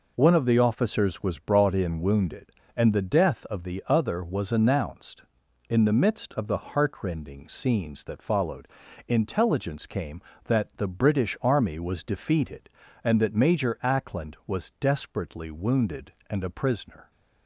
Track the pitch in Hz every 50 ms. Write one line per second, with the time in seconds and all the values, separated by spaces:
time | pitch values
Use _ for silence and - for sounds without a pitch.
0 | _ _ _ - 131 165 175 160 127 123 120 120 123 120 113 - 147 - - -
1 | 104 95 - - - 95 82 - _ - 104 104 101 98 90 95 92 85 82 80
2 | 82 98 107 107 95 80 - - - _ _ _ _ _ _ - 117 113 101 104
3 | 95 92 - 156 185 180 127 - - - 107 92 87 92 90 95 - - 135 165
4 | 143 117 87 87 90 82 90 101 101 - 117 110 110 120 135 143 113 71 - -
5 | - - - - _ _ _ _ _ _ _ _ _ _ 117 113 110 107 107 120
6 | 170 208 214 - - - - - 110 104 104 90 - - - 143 147 143 - -
7 | - 95 85 80 76 71 69 69 69 - - - - 131 120 104 85 73 73 -
8 | - - 78 - - - 107 101 92 80 69 69 - _ - - - - - -
9 | - - 123 113 107 - - 208 233 233 170 120 - 95 76 - - - - 98
10 | 82 73 76 85 _ - - - _ - 117 110 104 _ _ - 107 95 90 92
11 | 127 143 147 143 117 101 - - - 123 139 147 123 90 76 80 85 87 92 87
12 | - - 101 - - - 156 160 127 - - - _ - _ _ - - - -
13 | _ 120 113 107 110 104 110 107 127 160 180 147 131 120 113 _ - 127 135 135
14 | - - - 87 78 78 78 _ _ - 98 92 - - _ _ - 135 143 -
15 | - - _ 107 87 - - 85 82 82 78 78 90 113 131 135 120 90 76 67
16 | - - _ _ _ _ 110 101 92 90 - - - 135 120 104 - - - -
17 | - _ _ _ _ _ _ _ _